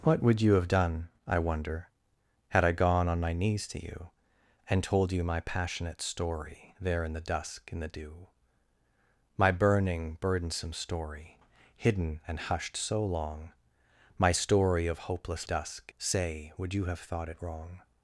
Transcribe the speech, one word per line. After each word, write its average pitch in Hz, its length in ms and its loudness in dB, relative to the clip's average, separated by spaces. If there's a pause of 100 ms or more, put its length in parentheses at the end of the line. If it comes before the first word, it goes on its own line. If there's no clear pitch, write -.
What 160 200 4
would 117 180 6
you 107 120 6
have 90 140 4
done, 85 420 2 (180)
I 95 100 0
wonder, 80 540 -2 (560)
Had 90 180 4
I 85 60 6
gone 87 360 4
on 87 120 0
my 85 140 0
knees 104 340 0
to 85 160 -10
you - 260 -12 (580)
And 95 160 2
told 95 280 4
you 92 120 0
my 85 180 -2
passionate 85 600 -6
story, 80 800 -6
There 87 220 0
in 80 100 -4
the 80 80 -6
dusk - 500 -6
and 82 120 -6
the 78 40 -6
dew? 78 420 -14 (1080)
My 95 140 6
burning, 90 680 2
burdensome 87 540 -2
story, 78 640 -8 (380)
Hidden 87 520 0
and 82 120 -6
hushed - 360 -4
so 107 300 -2
long 80 460 -4 (680)
My 95 140 6
story 92 560 2
of 82 100 -2
hopeless - 500 -6
dusk - 560 -8
Say, 80 580 -4
would 92 160 -6
you 98 140 -2
have 87 140 -4
thought 82 280 -6
it 80 140 -12
wrong? 85 380 -10 (240)